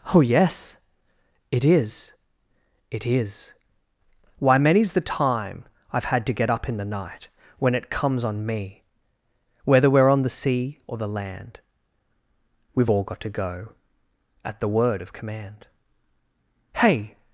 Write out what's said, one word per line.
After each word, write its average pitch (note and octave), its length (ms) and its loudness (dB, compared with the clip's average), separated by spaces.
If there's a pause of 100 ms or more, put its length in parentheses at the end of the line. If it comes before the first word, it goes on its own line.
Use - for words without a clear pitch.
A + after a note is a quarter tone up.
(120)
"Oh F3 80 8
yes, C#3 580 0 (720)
it B2 120 -2
is C#3 500 0 (760)
it A2+ 160 -8
is A#2+ 480 -4 (840)
Why, C3 180 4
many's E3+ 360 4
the F#3 80 2
time A2 640 -4 (280)
I've B2 120 -2
had A#2+ 200 -2
to B2+ 80 -2
get A2+ 160 0
up A#2 180 -2
in A#2 100 -4
the G2+ 80 -6
night G2+ 440 -10 (300)
when B2 160 2
it - 140 -6
comes C3 340 -2
on G#2+ 220 -4
me: G#2 380 -8 (800)
Whether C#3 260 6
we're C3+ 200 6
on C#3 140 4
the B2+ 60 0
sea B2+ 580 -2
or B2 100 -8
the A2 100 -6
land G2+ 540 -10 (1120)
We've A#2 160 2
all G2+ 140 2
got - 180 -10
to A2 80 -8
go F#2+ 440 -8 (680)
at - 160 -10
the G#2+ 80 -2
word G#2+ 340 0
of F#2+ 100 -14
command G#2+ 560 -12 (1080)
"Hey! C3 400 0 (180)